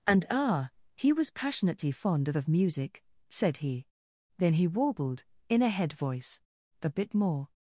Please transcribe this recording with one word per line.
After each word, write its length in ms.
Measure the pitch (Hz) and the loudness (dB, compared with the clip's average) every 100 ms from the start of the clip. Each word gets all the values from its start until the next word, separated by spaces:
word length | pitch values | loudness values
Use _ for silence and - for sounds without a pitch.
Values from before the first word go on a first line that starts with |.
| - | 4
And 180 | 196 165 | 2 2
ah, 400 | 262 285 156 131 _ - | -2 0 0 -2 _ -20
he 180 | - 269 | 0 0
was 180 | 302 311 | 2 -2
passionately 600 | - 277 - 185 - 147 | -2 -6 0 -2 0 -4
fond 360 | 135 202 156 143 | -2 0 0 0
of 100 | 147 | -2
of 120 | 139 | 0
music, 560 | 165 190 147 135 - _ _ _ | 2 2 0 -8 -10 _ _ _
said 280 | - 190 139 | 0 0 0
he. 280 | 143 127 - _ _ _ _ - | -6 -6 -10 _ _ _ _ -2
Then 160 | 175 | 2
he 140 | 160 175 | 4 2
warbled, 560 | 190 285 226 135 127 _ - _ | 2 -2 -2 -4 -6 _ -20 _
in 120 | 233 | 2
a 80 | 247 | 2
head 240 | 190 160 | 0 -4
voice, 460 | - 139 127 - - _ _ _ _ | -2 -4 -4 -10 -14 _ _ _ _
a 80 | 160 | -6
bit 240 | 190 202 | -4 -2
more. 360 | 208 202 143 139 _ | 0 0 -2 -8 _